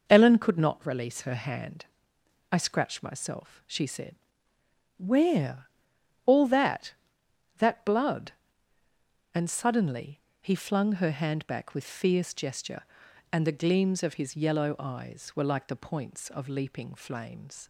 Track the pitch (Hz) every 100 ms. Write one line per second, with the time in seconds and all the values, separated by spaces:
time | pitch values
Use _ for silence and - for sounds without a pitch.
0 | _ 208 233 233 - 165 156 - 156 127
1 | 120 - - 120 - 120 113 - - _
2 | _ _ _ _ _ 175 - - - -
3 | - - - - - - _ - 135 -
4 | - - _ _ _ _ _ _ _ _
5 | 185 262 339 262 131 127 - _ _ _
6 | _ _ - 277 269 262 277 - - _
7 | _ _ _ _ _ _ 226 - - 214
8 | 269 131 - _ _ _ _ _ _ _
9 | _ _ _ 175 170 - 240 233 170 123
10 | 139 143 _ _ - 190 - 202 202 190
11 | 175 143 160 156 - 120 - 147 - -
12 | 190 180 165 - 139 - - - - -
13 | - - _ 170 160 151 170 185 190 185
14 | 165 - 143 151 156 156 147 - 139 123
15 | 123 117 - - 143 139 - - - 160
16 | 120 - - 139 131 139 135 - 123 127
17 | - 123 113 117 139 -